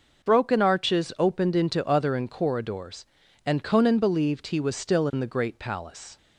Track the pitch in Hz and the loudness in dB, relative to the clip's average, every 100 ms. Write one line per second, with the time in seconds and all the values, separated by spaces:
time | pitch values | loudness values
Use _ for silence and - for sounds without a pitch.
0 | _ _ - 233 247 240 196 190 - 175 | _ _ 2 4 4 4 4 2 2 0
1 | 165 - 180 180 180 170 165 165 - 147 | -2 0 0 2 0 2 0 -2 0 0
2 | 143 131 123 - 160 123 113 95 90 - | 2 -2 -4 -4 -2 -2 -6 -8 -10 -16
3 | - _ _ _ - 147 - 214 233 233 | -20 _ _ _ -4 -4 2 4 4 2
4 | 202 170 147 147 - 160 139 - - 175 | 2 2 0 -2 -4 -2 -2 -4 -2 0
5 | 151 135 123 127 117 - 123 95 85 - | 0 -2 -4 -2 -4 -6 -8 -8 -10 -16
6 | - - _ | -20 -20 _